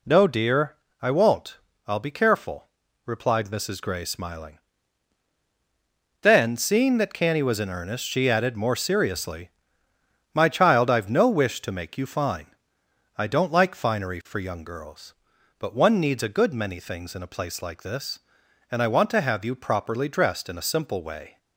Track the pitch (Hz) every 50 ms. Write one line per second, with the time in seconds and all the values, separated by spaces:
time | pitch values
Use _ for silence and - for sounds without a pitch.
0 | _ 123 143 185 202 175 120 110 110 117 127 143 151 143 _ _ _ _ _ _
1 | - 127 135 165 214 208 120 90 _ - - _ _ _ _ _ _ - 104 104
2 | 107 147 143 - 226 220 208 - - - 76 - _ _ _ _ _ _ _ _
3 | _ - 117 - - 131 117 113 107 98 107 104 - - 98 - - - 92 87
4 | 85 - - - 90 85 85 80 80 78 76 _ _ _ _ _ _ _ _ _
5 | _ _ _ _ _ _ _ _ _ _ _ _ _ _ _ _ _ _ _ _
6 | _ _ _ _ - 202 226 170 117 117 120 117 - - 202 226 262 269 254 233
7 | 208 190 - - 170 165 160 156 139 127 113 98 104 95 90 87 85 92 113 123
8 | - - - 131 131 131 117 110 117 127 117 104 104 123 123 - - - 185 214
9 | 175 101 92 - - - 80 80 87 _ _ _ _ _ _ _ _ _ _ _
10 | _ _ _ _ _ _ _ 151 160 165 - - 190 175 143 120 123 123 123 117
11 | 98 98 117 160 220 254 220 151 139 117 - - - - 98 90 85 - - 135
12 | 135 - - 151 143 131 98 80 73 _ _ _ _ _ _ _ _ _ _ _
13 | _ _ _ - 104 104 135 147 190 156 151 175 190 180 - - - 117 110 104
14 | 98 92 90 85 - - - 107 92 92 87 85 80 82 87 82 76 76 78 -
15 | - - _ _ _ _ _ _ _ _ _ _ - 95 95 120 156 214 226 196
16 | 160 143 135 120 120 107 - 196 226 226 143 117 107 98 90 87 - - 95 85
17 | 87 87 - 95 90 - - - 92 87 - - 92 85 82 - - 92 110 139
18 | - - - - _ _ _ _ _ _ _ _ _ _ 123 120 120 113 113 151
19 | 214 - - 214 151 131 110 101 101 117 131 - - - 113 104 - - 113 120
20 | 139 147 - 190 170 104 87 - - - 90 87 - - - 160 156 - 107 92
21 | 80 80 80 76 73 - _ _ _ _ _